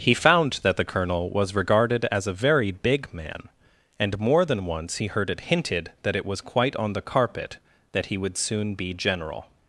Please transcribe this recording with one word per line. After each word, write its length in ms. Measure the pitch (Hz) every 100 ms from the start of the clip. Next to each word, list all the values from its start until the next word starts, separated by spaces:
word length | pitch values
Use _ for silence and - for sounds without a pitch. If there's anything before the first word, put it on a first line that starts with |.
He 140 | -
found 460 | 120 151 175 147 -
that 140 | 98 92
the 60 |
Colonel 460 | 92 101 90 87 90
was 240 | 98 98
regarded 540 | 101 92 107 117 120 -
as 140 | 104
a 80 | 98
very 380 | 92 131 151 101
big 420 | 92 117 139 131
man, 360 | 85 80 - - _ _ _ _ _
and 180 | 104 98
more 260 | 110 160
than 200 | 175 113
once 320 | 90 80 82 -
he 120 | 107
heard 220 | 107 98
it 120 | 90 -
hinted 400 | 170 156 87 82 _
that 120 | 104 98
it 100 | 101
was 140 | 98
quite 340 | - 123 120 -
on 160 | 107
the 80 | 101
carpet 560 | - 135 120 - - - _ _ _
that 140 | 98 -
he 100 | 98
would 220 | 95 92
soon 380 | - 107 107 98
be 180 | 92
General. 560 | 90 - 90 80 64 - _